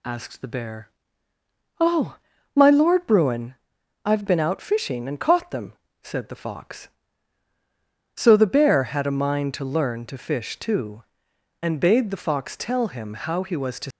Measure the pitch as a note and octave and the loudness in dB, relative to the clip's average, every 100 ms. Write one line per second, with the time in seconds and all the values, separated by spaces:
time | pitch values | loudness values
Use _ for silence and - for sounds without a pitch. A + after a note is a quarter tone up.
0 | B2+ A#2+ - - A#2+ B2+ A2+ A2 A2 _ | -8 -8 -10 -14 -10 -8 -8 -12 -16 _
1 | _ _ _ _ _ _ _ _ E4+ E4+ | _ _ _ _ _ _ _ _ 0 2
2 | E3 - _ _ _ - C#4 C#4+ D#4+ F4+ | -2 -8 _ _ _ 6 6 6 4 2
3 | F4+ G#3 C#3+ A#2+ A#2+ - _ _ _ _ | 4 4 4 0 -6 -14 _ _ _ _
4 | G#3 G#3+ G3+ E3+ D#3 F#3+ - G#4+ - B2 | -2 -2 0 0 0 -2 -2 -2 0 -6
5 | B2 C#3+ - F4 - B2+ G2+ _ _ _ | -6 -4 2 2 0 -8 -8 _ _ _
6 | - C#3 A#2+ - A#2+ F#2+ - - - _ | -8 -8 -8 -10 -10 -10 -14 -18 -18 _
7 | _ _ _ _ _ _ _ _ _ _ | _ _ _ _ _ _ _ _ _ _
8 | _ - A#3+ G#3+ G3+ C#4+ D4 D#3 B2+ C#3+ | _ 2 6 8 6 4 4 4 0 -2
9 | C#3+ C#3 C#3+ C#3+ C#3+ - C3+ D3+ C3+ A#2 | -2 -2 0 0 -2 -4 -4 -2 -2 -4
10 | A#2 C3+ - C#3 - - - G3+ G#2+ G#2+ | -10 -12 -4 -4 -4 -8 -2 -2 -2 -10
11 | _ _ _ _ _ _ E3+ D3+ E3+ A#3+ | _ _ _ _ _ _ -4 0 2 2
12 | A3 F#3 - C#3+ - - - B3+ A3 B2 | 0 -4 -2 -4 -4 -12 -4 -2 -2 -6
13 | G#2+ G#2+ - F3 F#3+ D#3+ C3 A#2+ - | -10 -8 -6 -4 -4 -4 -4 -6 -10